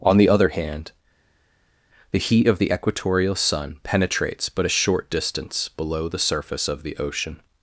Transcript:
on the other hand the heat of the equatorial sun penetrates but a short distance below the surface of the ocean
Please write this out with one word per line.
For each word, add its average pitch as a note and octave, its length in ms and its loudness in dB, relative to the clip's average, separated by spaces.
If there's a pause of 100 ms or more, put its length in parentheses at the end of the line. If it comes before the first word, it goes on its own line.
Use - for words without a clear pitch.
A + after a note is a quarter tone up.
on G2 140 6
the G2+ 120 8
other G2 200 6
hand D2+ 420 -6 (1200)
the G2 80 0
heat A2+ 280 4
of G#2+ 120 4
the F#2+ 160 2
equatorial F#2+ 640 0
sun D2 480 -4
penetrates - 640 -2
but - 160 -2
a - 140 0
short - 280 0
distance - 680 -6
below D#2+ 320 -4
the E2 100 -6
surface - 500 -4
of C#2+ 140 -6
the D2+ 160 -8
ocean D2+ 420 -6 (220)